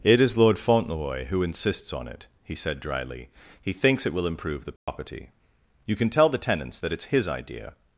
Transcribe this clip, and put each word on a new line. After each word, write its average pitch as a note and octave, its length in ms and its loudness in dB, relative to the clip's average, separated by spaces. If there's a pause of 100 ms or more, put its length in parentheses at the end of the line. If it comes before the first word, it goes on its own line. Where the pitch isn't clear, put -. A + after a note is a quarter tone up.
"It A2+ 160 8
is B2+ 160 4
Lord A2+ 220 6
Fauntleroy D2+ 680 0
who F#2 180 0
insists - 500 -2
on B1+ 140 -8
it," - 180 -16 (180)
he - 120 -8
said D2 240 -4
dryly; B1+ 500 -8 (320)
"he F#2+ 100 -4
thinks C3+ 320 2
it - 100 0
will F2 120 0
improve D#2+ 400 -6
the - 60 -8
property. - 580 -12 (560)
You G#2+ 100 -2
can A2+ 140 0
tell D3+ 180 6
the C3+ 120 0
tenants D#2 400 -2
that E2 160 -4
it's - 180 -8
his B2+ 160 2
idea." B1+ 480 -8 (240)